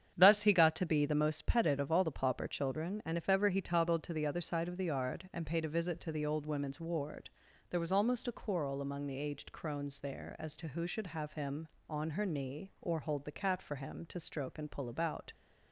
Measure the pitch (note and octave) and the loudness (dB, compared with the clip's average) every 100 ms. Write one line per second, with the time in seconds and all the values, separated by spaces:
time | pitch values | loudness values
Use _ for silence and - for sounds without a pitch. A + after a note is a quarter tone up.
0 | _ - F#3 G#3+ G#3 F3+ D#3+ - E3+ D3+ | _ 8 8 10 6 6 6 4 2 2
1 | D3 D3+ D3+ - - A#3+ F3+ C#3 C#3+ E3 | 4 4 2 2 2 4 4 2 2 2
2 | F3+ - C3 - D#3+ - C3+ D3+ E3+ G#3 | 2 0 0 0 -4 -2 -2 -2 -4 -4
3 | E3+ E3 F3+ F#3+ G3+ F#3 - F3 E3 E3 | -2 -2 2 2 4 0 2 2 4 0
4 | - D#3 D3 E3+ - E3+ E3+ F3+ F#3 C3+ | 0 -2 0 -2 -2 -2 -2 -2 0 0
5 | B2+ D#3 - - D#3+ E3 D#3 E3 E3+ E3 | 0 -4 -8 -6 -2 0 0 0 0 -4
6 | - D#3 D3+ D3+ D3 D3 C#3 C3+ E3 E3 | -4 -2 0 0 0 -2 -2 -4 -2 -2
7 | D3 - - _ - - _ F3 E3 F#3+ | -2 -8 -14 _ -20 -20 _ -2 2 2
8 | A3+ B3 - - - F3+ C#3 C#3 C#3 C#3+ | 2 0 -2 -4 -2 0 0 -2 -2 -2
9 | C#3+ C3+ D3 C#3+ - - D#3+ D3 C#3+ - | -4 -2 -4 -4 -10 -6 -4 -2 -4 -6
10 | C#3 D3 D#3+ - D#3 - D#3+ C#3+ F3 - | -6 -6 -8 -6 -6 -6 -6 -4 -4 -4
11 | G3 D#3+ D3+ D#3 C#3 C#3+ D#3+ - - D3+ | -4 -4 -4 -4 -4 -4 -8 -16 -6 -4
12 | D#3 D#3 G3+ D3 C3+ C#3+ F#3+ _ F3 E3 | -2 -2 -2 -2 -4 -6 -10 _ -2 -2
13 | - D3 C#3+ - G3 F#3 - C3+ C#3 D#3 | 0 -2 -4 -4 -2 -2 -4 -6 -6 -8
14 | E3 F3+ - - C3+ - D3+ - B2 D#3 | -8 -8 -6 -4 -4 -6 -8 -6 -6 -2
15 | E3 D3 - - _ _ _ | -4 -4 -10 -18 _ _ _